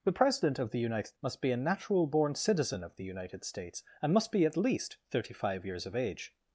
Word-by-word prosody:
The 195 - +4
President 245 - +4
of 130 -5 -2
the 125 - -1
United 115 -3 -3
Must 130 -3 -4
be 135 -3 +2
a 120 - +1
natural 185 - +2
born 150 -1 +3
citizen 145 - +1
of 85 - -13
the 95 - -10
United 95 -1 -9
States - - -7 0.2
and 150 +4 +2
must 225 0 +4
be 180 -7 +5
at 155 +1 0
least 255 +10 0
thirty - - -2
five 95 -1 -3
years 90 -3 -5
of - - -8
age. - - -3
140 Hz, 230 wpm, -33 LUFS, -, 0.2 s, be